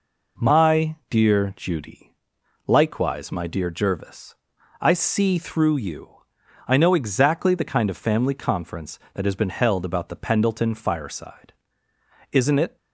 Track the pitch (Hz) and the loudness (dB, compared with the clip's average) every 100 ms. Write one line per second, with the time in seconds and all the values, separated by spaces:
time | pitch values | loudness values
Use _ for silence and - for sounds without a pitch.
0 | _ _ _ - 117 151 160 160 160 156 | _ _ _ -4 2 4 4 2 0 -6
1 | _ 110 110 101 101 - - 82 - - | _ 2 4 4 0 -4 -6 -4 -6 -18
2 | - _ _ _ _ _ - 123 160 - | -20 _ _ _ _ _ 2 2 2 0
3 | 80 71 - 87 87 95 90 82 101 87 | -2 -2 -8 -6 -4 -2 -4 0 -2 -2
4 | - - - _ _ _ _ _ 139 175 | -8 -20 -20 _ _ _ _ _ 0 2
5 | - - 196 180 - 160 156 151 101 71 | -2 0 0 0 -2 0 2 2 -4 -8
6 | - _ _ _ _ _ - 135 170 175 | -14 _ _ _ _ _ 0 4 4 2
7 | 113 98 139 165 185 180 - 127 104 87 | -2 2 2 2 -2 -2 0 0 0 -2
8 | - 107 131 139 - 95 87 85 76 - | -2 0 0 -2 -2 -2 -4 -10 -12 -18
9 | _ - 101 95 98 - 120 95 90 87 | _ -4 -4 -2 -4 0 0 0 -2 -6
10 | - - - 110 113 - 113 107 - 85 | -6 -12 -2 0 0 0 -4 -2 -4 -4
11 | 73 - - - - _ _ _ _ _ | -8 -14 -16 -20 -20 _ _ _ _ _
12 | _ _ _ 135 127 143 - _ _ | _ _ _ 0 2 0 0 _ _